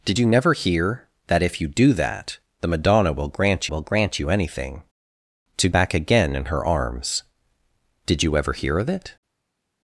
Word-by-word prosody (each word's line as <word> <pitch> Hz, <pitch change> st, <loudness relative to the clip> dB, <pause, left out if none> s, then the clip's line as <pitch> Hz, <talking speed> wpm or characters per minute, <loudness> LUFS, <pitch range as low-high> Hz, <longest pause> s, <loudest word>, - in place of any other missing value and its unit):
Did 100 Hz, -, 0 dB
you 120 Hz, -, +3 dB
never 120 Hz, +3 st, +5 dB
hear, 90 Hz, +7 st, -2 dB, 0.2 s
that 85 Hz, +1 st, +2 dB
if 90 Hz, 0 st, -1 dB
you 80 Hz, -, -3 dB
do 125 Hz, -, +5 dB
that, -, -, -4 dB, 0.2 s
the -, -, -3 dB
Madonna 90 Hz, +3 st, +3 dB
will 70 Hz, +1 st, -5 dB
grant 95 Hz, +4 st, 0 dB
will 80 Hz, 0 st, -5 dB
grant 100 Hz, +5 st, -1 dB
you 70 Hz, +4 st, -3 dB
anything, 95 Hz, -4 st, -3 dB, 0.8 s
to 95 Hz, -, +3 dB
back 90 Hz, 0 st, +2 dB
again 85 Hz, -1 st, +2 dB
in 70 Hz, +1 st, -5 dB
her 70 Hz, -3 st, -3 dB
arms' 65 Hz, -6 st, -2 dB, 0.8 s
Did -, -, +1 dB
you 80 Hz, -2 st, 0 dB
ever 75 Hz, -, -1 dB
hear 70 Hz, +5 st, -2 dB
of -, -, -2 dB
it?" 185 Hz, +1 st, -6 dB
85 Hz, 175 wpm, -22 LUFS, 75-100 Hz, 0.8 s, never